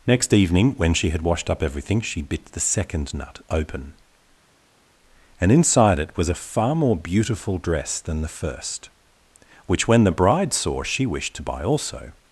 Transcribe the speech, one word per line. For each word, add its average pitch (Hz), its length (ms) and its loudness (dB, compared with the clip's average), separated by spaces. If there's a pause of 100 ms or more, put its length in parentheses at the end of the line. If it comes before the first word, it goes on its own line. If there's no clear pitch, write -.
Next 123 260 2
evening, 98 440 4
when 82 180 2
she - 160 -2
had 80 100 -4
washed 85 280 -2
up 76 120 -2
everything, 76 400 -2
she - 220 -8
bit - 300 -8
the - 60 -8
second 78 560 -4
nut - 360 -10
open; 73 460 -4 (1500)
and 87 100 4
inside 113 480 6
it 78 160 -6
was 85 140 0
a 85 60 0
far 120 400 -2
more 139 200 2
beautiful 95 600 -2
dress 82 420 -4
than 78 220 -4
the 78 140 -6
first - 560 -10 (760)
which, - 220 0
when 117 160 6
the 95 80 6
bride 123 420 2
saw, 67 300 -4
she - 240 -4
wished 71 280 -6
to 78 80 -12
buy 64 200 -8
also. 98 500 -4 (180)